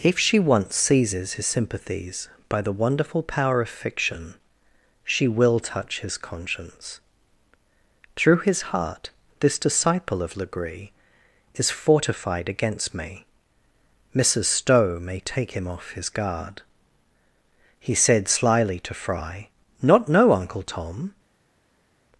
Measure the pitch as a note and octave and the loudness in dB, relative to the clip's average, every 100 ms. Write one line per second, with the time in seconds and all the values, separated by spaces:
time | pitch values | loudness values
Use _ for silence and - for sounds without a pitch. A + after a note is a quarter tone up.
0 | E3 F3+ - A3 E3 A2+ F#2+ - - C#3 | 2 2 2 4 6 4 2 -2 2 4
1 | A2+ F#2 F#2 - G#2 - G#2+ G#2 - F#2 | 2 -2 -6 -6 -4 -2 -2 -6 -6 -8
2 | F2+ - - - _ G#2+ G#2 G2 A#2 C#3+ | -8 -12 -14 -20 _ -2 -2 0 0 0
3 | D3+ E3+ - - C3+ B2+ A2+ - A2 - | -2 -4 -4 -2 2 0 -2 -6 -8 -4
4 | - E2+ E2 - _ _ _ _ _ _ | -4 -4 -14 -20 _ _ _ _ _ _
5 | - - C3 A2 A#2+ A#2 - G2 - - | -6 0 0 4 4 4 -2 -8 -8 -10
6 | F#2+ - - F2 E2+ - E2+ - - - | -8 -10 -10 -12 -8 -10 -10 -16 -18 -18
7 | _ _ _ _ _ _ _ _ _ _ | _ _ _ _ _ _ _ _ _ _
8 | _ - D#3 E3+ G3+ F3+ - F#3 D#2+ - | _ 2 4 4 2 -2 -4 -4 -4 -8
9 | - _ _ _ C#3+ - D3+ - E3+ F3 | -18 _ _ _ 0 2 0 2 2 0
10 | - F#2+ E2+ G2+ F#2 F#2 E2+ D#2+ G2 _ | -2 -4 -4 -6 -8 -6 -8 -8 -16 _
11 | _ _ _ _ _ - - - - D3+ | _ _ _ _ _ -4 -2 0 4 4
12 | - G2+ G2+ F2 E2+ G2 A2+ - - F2+ | 4 -4 -4 -4 -4 -2 -2 -2 -6 -8
13 | E2 F#2 _ _ _ _ _ _ _ _ | -10 -14 _ _ _ _ _ _ _ _
14 | _ C3 B2+ A#2+ G2 - - B2 G2 F2 | _ 0 2 2 0 -2 4 6 4 -2
15 | F2+ F#2 - - A#2+ G#2 F2+ F2 - - | -6 -8 -6 -6 -4 -6 -6 -8 -10 -10
16 | F2 - G2+ E2+ E2+ G2+ _ _ _ _ | -8 -4 -4 -4 -8 -14 _ _ _ _
17 | _ _ _ _ _ _ _ _ - A2 | _ _ _ _ _ _ _ _ -4 2
18 | - A2+ G2 - A#2+ A#2 G#2+ F2+ - - | 4 4 4 2 4 4 2 -2 -8 -10
19 | - F2 D#2+ F#2 - _ _ _ B2+ G#3 | -6 -6 -6 -12 -16 _ _ _ 6 6
20 | B2+ E3+ A#3+ G2+ F#2 G2+ F#2 - E2 F#2+ | 6 4 6 4 0 -8 -8 -8 -8 -8
21 | F#3 _ _ _ _ _ _ _ _ _ | -10 _ _ _ _ _ _ _ _ _
22 | _ | _